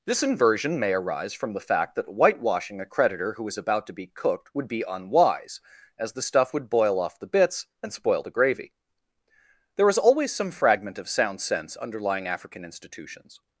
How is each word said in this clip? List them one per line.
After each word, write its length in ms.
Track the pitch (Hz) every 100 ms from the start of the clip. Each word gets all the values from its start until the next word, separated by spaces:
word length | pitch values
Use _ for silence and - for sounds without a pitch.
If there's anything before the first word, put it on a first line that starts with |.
This 180 | - 240
inversion 560 | 269 190 117 107 147 165
may 140 | 104
arise 400 | 95 90 73 98
from 200 | - 120
the 60 | 98
fact 360 | - 90 85
that 120 | - -
whitewashing 760 | 101 180 185 117 90 - 98
a 60 | 95
creditor 460 | - 120 92 95
who 140 | 107 107
is 100 | 98
about 280 | 95 107 107
to 60 |
be 140 | 95 92
cooked 420 | - - 90 _
would 120 | 143 131
be 160 | 113 92
unwise, 760 | 92 92 143 156 73 - - _ - _ -
as 140 | 113
the 100 | 131
stuff 320 | - 139 127
would 160 | 151 117
boil 280 | 117 107 92
off 200 | 87 _
the 80 | 98
bits 400 | 196 180 - - _
and 100 | 214
spoil 300 | - 117 87
the 80 | 90
gravy. 420 | 117 135 120 - _ _ _ _ _ _ _ _ _ _
There 140 | - 202
is 100 | 196
always 340 | 220 277 285
some 160 | - 196
fragment 480 | - 120 104 101 95
of 100 | 90
sound 320 | - 110 95
sense 380 | - 90 80 -
underlying 500 | 120 107 101 98 92
African 380 | 90 - -
institutions. 760 | 85 - 87 - 76 - - - _ _